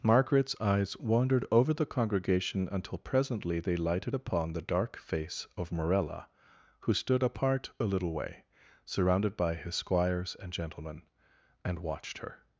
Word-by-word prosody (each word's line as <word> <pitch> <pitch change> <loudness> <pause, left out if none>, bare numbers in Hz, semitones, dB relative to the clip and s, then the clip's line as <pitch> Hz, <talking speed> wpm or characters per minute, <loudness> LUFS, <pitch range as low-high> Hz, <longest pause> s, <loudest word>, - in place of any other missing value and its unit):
Margaret's 135 +4 +5
eyes 100 -2 +1
wandered 125 +3 +3
over 125 +7 +6
the 155 +1 0
congregation 95 -6 +1
until 95 -2 -4
presently 120 -11 0
they 85 +1 0
lighted 85 +8 -1
upon 85 -11 -1
the 85 - -4
dark - - -1
face 80 -1 -5
of 85 -1 -5
Morella, 85 +4 0 0.5
who - - +2
stood 130 0 +2
apart 135 +1 +1
a - - +3
little 95 -4 0
way, 75 - -6 0.4
surrounded 95 +3 +2
by 85 -4 +1
his 85 +1 -7
squires 90 0 +1
and 90 -2 -11
gentlemen, 80 -1 -7 0.6
and 90 -2 -2
watched 80 -4 -6
her. - - -12
95 Hz, 150 wpm, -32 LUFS, 85-120 Hz, 0.6 s, over